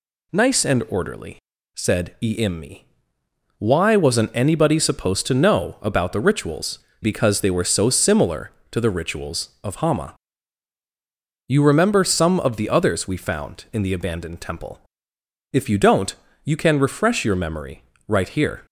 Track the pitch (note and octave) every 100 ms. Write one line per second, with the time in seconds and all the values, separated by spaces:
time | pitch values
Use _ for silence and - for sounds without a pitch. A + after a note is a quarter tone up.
0 | _ _ _ F3 B3+ B3+ C#3 B2+ - G2+
1 | - A1 F2 - _ _ _ - - F2+
2 | F2 _ A#2 G#2+ G#2+ E2+ C#2+ - _ _
3 | _ _ _ _ _ _ G#2 C#3+ G#3 G#3+
4 | D3 A#2+ G#2+ A#2+ C3+ D#3+ D3+ D#3 - -
5 | F#2 F#2+ - B2+ F#3 D3 E2 - G#2 G2+
6 | F2+ G2+ D#3+ - - D2 - - _ _
7 | G#2+ - A2 G2+ G2+ F2+ F2+ - A2 -
8 | - G#3+ A2 D2 - _ _ A#2 A2+ F2
9 | E2 D2+ C#2+ D#2+ - _ G#2 - E3 A2
10 | C2+ - _ _ _ _ _ _ _ _
11 | _ _ _ _ _ C#3 D3 C#3+ G3 G3+
12 | F3+ - E3 F#3 C3 A2 G#2+ D#3 F3 E2+
13 | - F#2 - D#2+ B1+ - - A2+ F#2+ F2+
14 | F2 E2 E2 E2+ - E2 - - _ _
15 | _ _ _ _ _ C3+ - G2+ G#3 F3
16 | G2 - _ _ - D#3 E3 D3 C3+ -
17 | G#3+ A#3+ A2+ F#2 E2 D#2+ C2+ - _ _
18 | - G#2 F#2 - C3+ - -